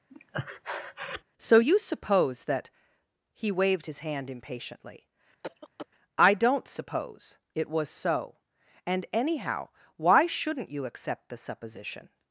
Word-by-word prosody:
So 225 0 +8
you 300 - +7
suppose 200 - +1
that..." - - -2 0.6
He 220 -2 -3
waved 190 -3 +2
his 150 -3 -6
hand 140 -4 -5
impatiently. 125 -1 -11 1.1
"I 200 +3 +10
don't 240 +6 +3
suppose. - - -7 0.2
It 160 - -1
was 155 -1 -1
so. - - -1 0.5
And 185 0 -1
anyhow 290 +8 -1 0.3
why 330 - +7
shouldn't 310 - -2
you 145 -2 -5
accept 120 - -7
the - - -9
supposition. 110 -2 -9
185 Hz, 110 wpm, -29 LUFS, 145-235 Hz, 1.1 s, I